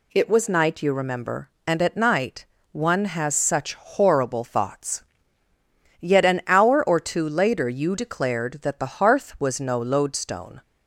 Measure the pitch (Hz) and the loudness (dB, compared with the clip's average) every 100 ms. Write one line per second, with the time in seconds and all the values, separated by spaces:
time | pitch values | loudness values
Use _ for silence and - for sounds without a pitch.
0 | _ 196 185 226 220 175 160 160 147 135 | _ -2 2 0 2 0 0 0 -4 -2
1 | 131 123 113 123 139 _ - 165 175 - | -4 -6 -6 -8 -10 _ -4 0 -2 0
2 | 233 175 117 - - _ _ 151 160 180 | 0 0 -4 -10 -20 _ _ -4 0 0
3 | 202 160 151 143 - 160 - - - - | -2 -2 -2 -2 0 -2 -4 -14 -12 2
4 | 196 147 120 120 120 117 98 - - - | 4 4 2 -4 -2 -2 -2 -8 -10 -10
5 | _ _ _ _ _ _ _ _ _ _ | _ _ _ _ _ _ _ _ _ _
6 | 170 190 180 180 - 185 226 285 - 165 | 2 4 4 0 2 4 6 4 2 0
7 | - 180 156 151 208 233 123 127 156 196 | 0 -4 -2 0 0 0 -4 -2 -4 -4
8 | 240 - 135 117 120 143 147 - 131 - | -6 -4 -4 -2 -4 -6 -8 -6 -10 0
9 | 202 269 - - 139 - 131 123 120 139 | 2 2 0 -4 -4 -4 -4 -4 0 0
10 | 143 - - 92 95 131 _ _ | 0 -4 -8 -10 -12 -20 _ _